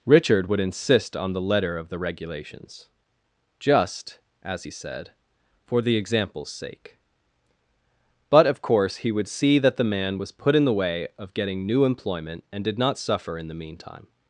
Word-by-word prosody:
Richard 130 - +6
would 100 0 0
insist 95 -1 +1
on 95 0 -4
the 95 - -4
letter 95 -3 0
of 80 0 -10
the 90 - -8
regulations, 85 -3 -9 0.7
just, - - +1 0.2
as - - -7
he - - -12
said, - - -11 0.5
for 120 -1 +1
the 120 -1 +2
example's 105 -1 -2
sake; - - -13 1.3
but - - +9
of - - 0
course 95 -1 +1
he 115 - -2
would 105 -2 -2
see 145 +5 +3
that 135 -2 +3
the 125 - +2
man 95 -3 -2
was 100 - -8
put 145 +1 +1
in 150 -1 +6
the 120 - +3
way 90 -4 -2
of 100 -2 -14
getting 95 -2 -4
new 130 +6 +3
employment 85 -10 -4
and 100 0 -7
did 110 +1 -3
not 130 +2 +1
suffer 90 -6 -3
in 80 -1 -10
the 80 - -11
meantime. 80 +1 -14
100 Hz, 175 wpm, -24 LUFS, 90-115 Hz, 1.3 s, but